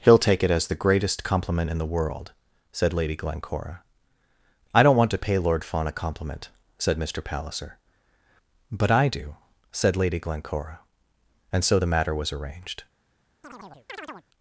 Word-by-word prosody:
"He'll 115 -1 +11
take 100 -5 +3
it 95 - +4
as 85 -1 +2
the - - -3
greatest 100 0 +2
compliment 85 -3 -1
in 80 - -3
the 80 0 -4
world," 80 -3 -4 0.4
said 85 0 0
Lady 80 -2 -2
Glencora. - - -8 0.9
"I - - +9
don't 145 -2 +8
want 115 -1 +4
to 95 - 0
pay 100 +1 -1
Lord 85 -3 0
Fawn 80 -1 -3
a - - -4
compliment," 80 -2 -8 0.3
said - - 0
Mister - - -5
Palliser. - - -8 0.9
"But 105 0 +1
I 135 +5 +6
do," 75 - -8 0.4
said 95 - +2
Lady 90 -2 0
Glencora. 80 -1 -7 0.7
And 90 -1 +1
so 95 0 +4
the 90 - 0
matter 80 -2 +1
was 75 -1 -3
arranged. 75 +5 -10
85 Hz, 155 wpm, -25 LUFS, 80-95 Hz, 0.9 s, He'll